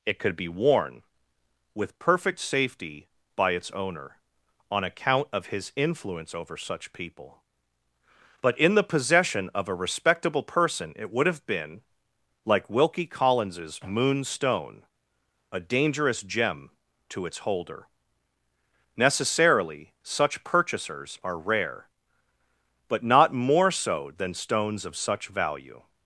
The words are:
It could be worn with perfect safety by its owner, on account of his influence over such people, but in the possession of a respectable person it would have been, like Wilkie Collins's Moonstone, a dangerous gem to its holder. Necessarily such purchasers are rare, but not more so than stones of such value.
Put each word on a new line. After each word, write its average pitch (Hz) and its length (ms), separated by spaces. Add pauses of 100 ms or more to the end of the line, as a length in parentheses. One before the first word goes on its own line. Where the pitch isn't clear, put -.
It 101 140
could 95 160
be 87 120
worn 87 560 (720)
with 104 240
perfect 180 400
safety 95 680 (280)
by 92 160
its 90 200
owner, 85 460 (520)
on 101 140
account 131 480
of 98 160
his 98 280
influence 107 600
over 82 220
such - 340
people, 73 500 (1000)
but 123 180
in 180 160
the 202 80
possession 135 680
of 98 160
a 95 60
respectable 147 680
person 160 520
it 107 160
would 131 160
have 165 180
been, 82 360 (640)
like 104 240
Wilkie 156 360
Collins's 101 800
Moonstone, 120 1000 (680)
a 95 80
dangerous 131 640
gem 95 480 (380)
to - 160
its - 140
holder. 87 480 (1080)
Necessarily 120 960 (100)
such - 400
purchasers 82 800
are 90 140
rare, 82 500 (1000)
but 117 140
not 131 300
more 143 380
so 73 460
than 92 160
stones 107 500
of 82 140
such - 320
value. 73 520 (240)